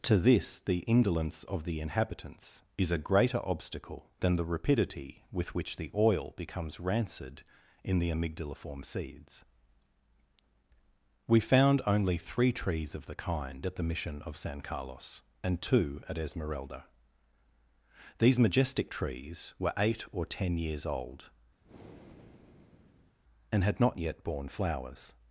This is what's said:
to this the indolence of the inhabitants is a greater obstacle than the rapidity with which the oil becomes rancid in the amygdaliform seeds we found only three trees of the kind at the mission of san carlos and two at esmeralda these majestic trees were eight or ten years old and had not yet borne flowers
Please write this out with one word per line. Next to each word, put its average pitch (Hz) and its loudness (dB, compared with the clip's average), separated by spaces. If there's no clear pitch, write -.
to 110 6
this 120 4
the 90 -2
indolence 90 2
of 90 -4
the 82 -4
inhabitants - -6
is 87 2
a 85 2
greater 101 4
obstacle - -6
than 90 4
the 85 0
rapidity 85 -2
with 90 -2
which - -4
the 80 -8
oil 101 2
becomes 82 -6
rancid 90 -4
in 92 2
the 85 2
amygdaliform 78 -6
seeds 71 -8
we 117 8
found 139 6
only 101 4
three 123 0
trees 80 -2
of 73 -8
the 73 -10
kind 69 -4
at 90 -4
the 87 -2
mission 80 -4
of 76 -8
san 73 -6
carlos 67 -10
and 92 0
two 78 2
at - -4
esmeralda 73 -6
these 120 6
majestic 127 4
trees 71 -6
were 92 0
eight 107 0
or 87 -2
ten 87 -2
years 78 -4
old 67 -6
and 98 4
had 98 0
not 120 4
yet 80 -4
borne 69 -4
flowers 69 -4